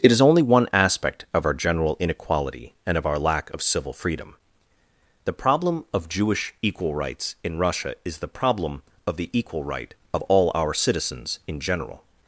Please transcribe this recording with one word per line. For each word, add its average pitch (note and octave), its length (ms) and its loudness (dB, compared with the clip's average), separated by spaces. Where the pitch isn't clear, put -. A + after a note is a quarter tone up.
It A#2+ 100 8
is A#2 80 4
only D#3 220 8
one B2 320 6
aspect F#2+ 580 0
of D#2+ 140 0
our D2 80 2
general D#2+ 460 0
inequality D2 720 -4
and F2 100 0
of D2+ 80 -4
our D2+ 140 0
lack D2+ 320 -2
of - 100 -8
civil C#2 320 -2
freedom. - 400 -6
The - 80 -2
problem E3 600 0
of D#2+ 160 -4
Jewish G2 540 -2
equal F2 320 -2
rights C#2 480 -6
in E2 160 -4
Russia F2 340 -2
is E2+ 140 -8
the - 100 -8
problem F2+ 540 -2
of D#2 120 -2
the F2 140 -6
equal F2 320 -4
right C2+ 300 -8
of E2 120 -2
all F#2 320 4
our D#2 180 0
citizens D2+ 760 -4
in D2+ 100 -6
general. D#2+ 460 -6